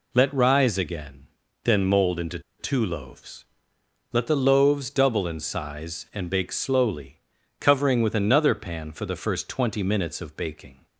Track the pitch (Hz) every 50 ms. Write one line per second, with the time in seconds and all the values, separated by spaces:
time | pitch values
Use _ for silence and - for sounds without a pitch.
0 | _ _ _ 123 135 135 147 135 123 127 135 143 139 120 92 95 87 78 87 78
1 | 73 67 67 67 67 _ _ _ _ _ _ _ _ - 110 98 95 95 98 101
2 | 95 90 90 82 85 80 85 85 - _ _ _ - - 143 131 113 90 85 73
3 | 65 62 - - - - - - _ _ _ _ _ _ _ _ _ _ _ _
4 | _ _ - 117 123 - 156 139 131 135 135 139 139 143 147 143 135 - _ -
5 | 135 135 110 107 92 85 80 78 - - - 92 76 73 73 76 78 85 82 -
6 | - _ - 104 92 87 95 95 92 - - - - - 131 131 127 110 85 73
7 | 69 69 - _ _ _ _ _ _ _ _ _ - 143 143 131 143 139 127 120
8 | 113 107 107 107 101 104 123 147 151 143 107 - - 92 85 80 78 78 78 -
9 | 110 90 90 - - 110 95 85 - - - - 127 113 - 107 95 95 107 101
10 | 90 80 - - - 76 - - 87 80 76 - - 73 67 67 _ _ _